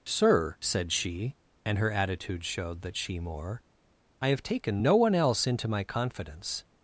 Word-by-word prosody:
"Sir," - - +4
said 85 -2 0
she, 90 +8 -1 0.3
and 105 -1 0
her 110 +2 +2
attitude 95 -3 -2
showed 85 0 -5
that 90 -1 -9
she 95 -3 -3
more, 85 +7 -8 0.6
"I 130 - +1
have 140 -1 +2
taken 115 - -2
no 195 - +7
one 225 -2 +6
else 135 -10 +4
into 120 -2 -1
my 105 -3 -1
confidence. 100 -6 -5
100 Hz, 165 wpm, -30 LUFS, 90-120 Hz, 0.6 s, no